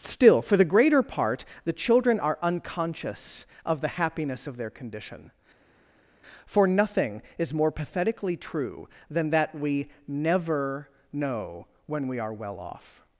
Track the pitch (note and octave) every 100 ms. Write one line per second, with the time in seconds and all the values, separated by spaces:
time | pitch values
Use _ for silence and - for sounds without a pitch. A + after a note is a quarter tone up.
0 | - - A#3+ C3 - F#3+ E3+ G3 D4+ C#4+
1 | - - A2 B2+ - - - D#3+ - B3
2 | B3 A3 D3+ D3+ F3 F3 - - E3 D#3+
3 | B2+ G2+ - - - - - D#3 C#3+ -
4 | E3 - D3 B2+ - B2 A2 - A#2+ G#2
5 | - - - _ _ _ _ _ _ _
6 | _ _ - - - G#3 F#3+ F#3+ G#3+ -
7 | B2+ G#2 - - D#3+ D3+ D#3 D#3 D3 F#3
8 | F#3 A3+ F#3+ F3 - E3 A#2+ E2 - -
9 | - D#3 D#3 D#3+ D#3 D3+ D3 C#3+ C#3+ -
10 | - C#3+ D#3+ F#3 E3 D3 C#3 C#3 C#3+ _
11 | _ C#3+ C#3+ A#2 F2+ F2 - _ - D3+
12 | C3 B2+ A2 G#2+ G#2 F2+ F2+ - - -
13 | _